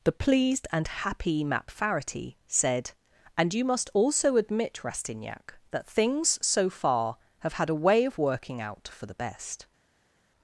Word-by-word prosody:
The - - +4
pleased 265 -1 +2
and 160 -1 0
happy 170 -6 -2
Mapfarity 145 - -3
said, 125 -1 +2 0.5
"And 170 +2 +3
you 235 +3 +1
must 255 -2 0
also 275 +6 +4
admit, 220 0 0
Rastignac, - - -8 0.2
that - - -5
things 265 +9 +3
so 190 -3 +3
far 115 -7 0 0.2
have 160 0 -4
had 165 -2 -1
a 155 -1 -1
way 210 +7 +6
of 270 - -4
working 130 -4 -2
out 105 -2 -10
for - - -15
the - - -13
best. - - -8
190 Hz, 150 wpm, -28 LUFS, 145-240 Hz, 0.5 s, way